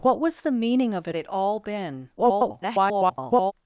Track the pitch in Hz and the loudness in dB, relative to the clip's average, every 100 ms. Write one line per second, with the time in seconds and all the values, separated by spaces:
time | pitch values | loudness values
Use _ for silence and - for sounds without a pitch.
0 | 254 220 320 - 320 247 233 254 247 190 | 2 2 0 -2 -2 0 0 2 0 -2
1 | 170 165 - 190 196 214 208 208 175 131 | -4 -8 -6 -4 -2 -4 -6 -8 -8 -10
2 | 131 - 233 196 208 - 196 214 196 202 | -16 2 2 4 0 -2 -4 0 2 2
3 | 185 180 131 247 190 - | 0 0 0 2 2 -4